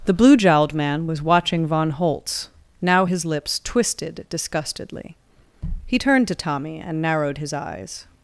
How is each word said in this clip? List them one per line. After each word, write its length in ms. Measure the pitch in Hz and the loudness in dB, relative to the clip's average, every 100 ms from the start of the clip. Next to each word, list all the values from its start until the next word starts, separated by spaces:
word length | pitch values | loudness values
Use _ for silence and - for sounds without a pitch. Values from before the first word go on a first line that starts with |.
The 80 | - | 0
blue 220 | 180 247 | 6 8
jowled 380 | 285 190 151 151 | 8 6 4 4
man 340 | 151 147 147 | 0 -2 -2
was 160 | 165 156 | -4 -4
watching 460 | 156 175 170 170 160 | 2 2 2 -2 0
Von 240 | 156 156 | 0 0
Holtz. 580 | 147 175 139 - - - _ _ _ | 0 -2 -2 -6 -8 -10 _ _ _
Now 240 | 175 185 | 2 4
his 220 | 185 180 | 4 0
lips 360 | 165 151 - - | -2 -4 -4 -8
twisted 640 | - - 165 - 151 165 - | -2 0 0 -4 -10 -12 -8
disgustedly. 880 | 165 - 160 147 - - - - - _ _ _ _ - - - | -8 -4 -6 -6 -10 -12 -12 -14 -20 _ _ _ _ -8 -8 -2
He 120 | 254 | -2
turned 300 | 269 262 220 | 4 2 2
to 80 | |
Tommy 480 | 175 165 143 151 160 | -2 -4 -4 -6 -10
and 160 | 180 156 | -6 -2
narrowed 380 | 160 156 147 139 | 0 0 -2 -4
his 140 | 147 | -6
eyes. 520 | 147 143 - 95 - - _ | -8 -8 -12 -12 -16 -18 _